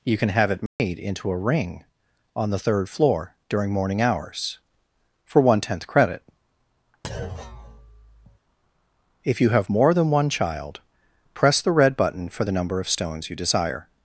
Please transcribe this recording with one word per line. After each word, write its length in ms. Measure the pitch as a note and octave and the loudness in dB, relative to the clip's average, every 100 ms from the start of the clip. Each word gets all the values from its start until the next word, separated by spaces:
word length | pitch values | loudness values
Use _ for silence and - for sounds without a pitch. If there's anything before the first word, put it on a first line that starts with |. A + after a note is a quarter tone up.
You 140 | - A2 | -2 0
can 120 | A2+ | 2
have 200 | G2+ G#2 | 2 2
it 140 | G2 | 0
made 340 | A2 - G2+ E2+ | -6 -4 -4 -4
into 320 | G2+ F#2+ G2+ | -6 -6 -4
a 80 | F2+ | -2
ring 460 | G2+ D#3 F2+ E2+ _ _ _ _ _ | -2 -2 -4 -10 _ _ _ _ _
on 140 | - G#2+ | -6 -2
the 100 | G2 | -2
third 320 | - G2+ F#2 | 0 -2 -2
floor 460 | - D3+ F2 E2+ _ _ | 0 2 2 -4 _ _
during 220 | G#2 G2+ | -2 0
morning 300 | G2+ F#2+ G2 | -2 0 0
hours 580 | A#2+ F2 D2 - - - _ _ _ _ _ _ | 0 0 -6 -10 -10 -12 _ _ _ _ _ _
for 160 | _ D3+ | _ 4
one 180 | B2+ G#2+ | 6 4
tenth 300 | - E2+ - | 0 -8 0
credit. 340 | C#3+ G#2 F2 _ _ _ _ _ _ _ _ - C6+ C6+ - - - - - - - - _ - _ _ _ _ _ _ _ _ _ | 2 2 0 _ _ _ _ _ _ _ _ -12 -10 -10 -12 -14 -18 -20 -20 -20 -20 -20 _ -20 _ _ _ _ _ _ _ _ _
If 180 | D3+ B2 | -4 2
you 80 | A#2+ | 4
have 200 | A2+ G2 | 4 2
more 240 | G#2 C#3 | 4 4
than 180 | F3 D#3+ | 4 2
one 200 | C#3+ D3 | 2 0
child, 500 | - F2+ D2+ D2 - _ _ _ _ _ | -2 -2 -4 -10 -16 _ _ _ _ _
press 260 | - C#3 - | 2 2 4
the 120 | F#3+ | 0
red 240 | D#3+ C3+ C3+ | 4 4 4
button 320 | F2+ - E2+ | -2 -2 -10
for 160 | - | -4
the 80 | G#2 | -2
number 280 | F#2 F2+ F#2 | 0 -2 -4
of 100 | F#2 | -4
stones 420 | - E2+ D#2+ - | -4 -4 -6 -10
you 40 | |
desire." 560 | E2+ F2 G2+ E2 B1+ - _ | -8 -2 0 -2 -6 -12 _